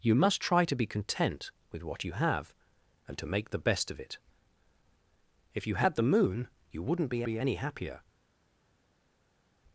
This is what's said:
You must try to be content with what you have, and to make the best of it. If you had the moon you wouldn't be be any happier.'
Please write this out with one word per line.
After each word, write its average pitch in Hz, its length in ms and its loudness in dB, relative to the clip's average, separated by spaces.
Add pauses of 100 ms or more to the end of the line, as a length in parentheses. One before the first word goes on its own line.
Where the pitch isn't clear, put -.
You 110 140 6
must 180 260 4
try 175 240 4
to 143 100 -2
be 120 100 0
content 101 640 -4 (200)
with 82 120 -8
what 76 200 -6
you 82 100 -4
have, 104 400 -2 (540)
and - 100 -10
to - 80 -8
make 101 240 -2
the - 80 -4
best 98 340 0
of 73 80 -10
it. - 180 -12 (1400)
If - 140 -4
you 107 80 0
had 151 200 2
the 120 60 2
moon 123 460 2 (240)
you 82 100 -6
wouldn't 151 280 -2
be 120 140 -2
be 113 140 -2
any 123 180 0
happier.' 87 460 -6 (1700)